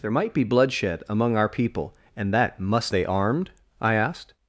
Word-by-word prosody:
There 105 - -4
might 215 - 0
be 140 - +2
bloodshed 125 -8 +2
among 115 +2 +1
our 105 0 +3
people, 115 +2 -4 0.2
and 100 0 -3
that 115 0 +2
must 110 +5 -1
they 90 - +1
armed?" 105 - 0 0.3
I 110 0 +3
asked. 110 0 -2
110 Hz, 185 wpm, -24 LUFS, 105-125 Hz, 0.3 s, our